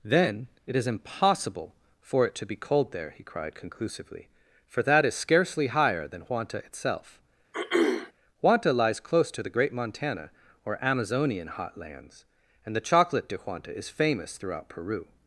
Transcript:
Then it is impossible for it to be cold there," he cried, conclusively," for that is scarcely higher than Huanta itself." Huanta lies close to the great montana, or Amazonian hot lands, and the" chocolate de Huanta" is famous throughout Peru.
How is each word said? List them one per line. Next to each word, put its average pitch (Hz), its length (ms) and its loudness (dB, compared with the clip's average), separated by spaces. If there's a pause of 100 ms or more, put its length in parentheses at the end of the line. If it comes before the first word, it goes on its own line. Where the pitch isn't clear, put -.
Then 120 420 2 (180)
it 127 100 -6
is 123 120 2
impossible 104 880 -2 (240)
for 127 260 2
it - 80 -4
to - 120 -8
be 104 100 -8
cold 143 360 0
there," 80 200 -8
he - 120 -20
cried, 78 300 -8
conclusively," - 760 -10 (380)
for - 140 -2
that 147 240 6
is 117 80 0
scarcely 160 540 2
higher 117 400 2
than 87 160 -12
Huanta 113 420 -6
itself." - 560 -6 (1200)
Huanta 190 320 4
lies 113 260 2
close - 340 2
to 117 100 -8
the - 100 -8
great 123 220 2
montana, 117 560 -6 (340)
or 104 180 -4
Amazonian 123 680 0
hot - 280 -8
lands, 73 480 -16 (400)
and 110 100 -8
the" 110 60 0 (100)
chocolate 170 380 4
de 98 80 -6
Huanta" 90 400 -10
is - 140 -10
famous 139 480 -2
throughout 87 320 -8
Peru. 92 360 -6 (200)